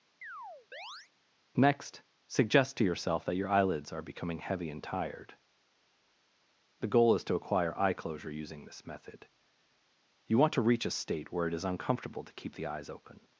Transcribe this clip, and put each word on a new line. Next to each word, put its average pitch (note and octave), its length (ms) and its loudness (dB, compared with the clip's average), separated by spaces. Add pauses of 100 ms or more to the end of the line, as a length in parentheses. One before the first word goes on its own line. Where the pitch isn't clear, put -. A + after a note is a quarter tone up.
(1600)
Next, C#3 440 2 (240)
suggest B2+ 500 4
to A#2 80 4
yourself E2+ 400 0
that F#2 120 -2
your F#2+ 120 0
eyelids F#2+ 420 4
are D#2 120 -6
becoming E2+ 380 -6
heavy F2 280 -4
and D2+ 140 -8
tired. - 540 -6 (1400)
The A#2 60 -2
goal A#2 280 6
is F2+ 100 0
to G2 100 0
acquire F2 440 0
eye F#2+ 160 2
closure D#2 360 -6
using D2+ 360 -8
this - 180 -18
method. - 420 -14 (1000)
You A2+ 100 2
want D3+ 160 6
to - 80 2
reach A#2 240 2
a F#2+ 60 0
state - 420 -6
where E2+ 160 0
it E2+ 60 0
is E2 100 -4
uncomfortable F#2 600 -2
to - 100 -20
keep - 220 -12
the D#2+ 100 -6
eyes D2+ 240 -8
open. - 360 -16 (140)